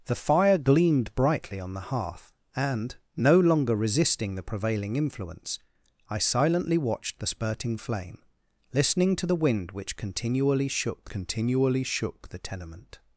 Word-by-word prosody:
The 120 Hz, -, -2 dB
fire 190 Hz, +9 st, +4 dB
gleamed 140 Hz, -, +3 dB
brightly 130 Hz, -7 st, -1 dB
on 95 Hz, 0 st, -10 dB
the 95 Hz, -1 st, -10 dB
hearth, 105 Hz, -10 st, -7 dB, 0.2 s
and, 125 Hz, -3 st, -3 dB, 0.2 s
no 145 Hz, +9 st, +6 dB
longer 155 Hz, -9 st, +3 dB
resisting 110 Hz, -, +3 dB
the 95 Hz, -, -9 dB
prevailing 110 Hz, +1 st, -4 dB
influence, 125 Hz, -, -4 dB, 0.5 s
I 105 Hz, -, -4 dB
silently 165 Hz, +9 st, +3 dB
watched 120 Hz, -9 st, -4 dB
the -, -, -5 dB
spurting 115 Hz, +1 st, -1 dB
flame, 105 Hz, -5 st, -8 dB, 0.5 s
listening 180 Hz, +8 st, +4 dB
to 180 Hz, -, 0 dB
the 180 Hz, -, +2 dB
wind 115 Hz, -, -1 dB
which 100 Hz, 0 st, -8 dB
continually 130 Hz, +7 st, -1 dB
shook 135 Hz, -, -4 dB
continually 125 Hz, +7 st, -1 dB
shook -, -, -5 dB
the -, -, -12 dB
tenement. 85 Hz, -3 st, -13 dB
120 Hz, 140 wpm, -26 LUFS, 105-145 Hz, 0.5 s, no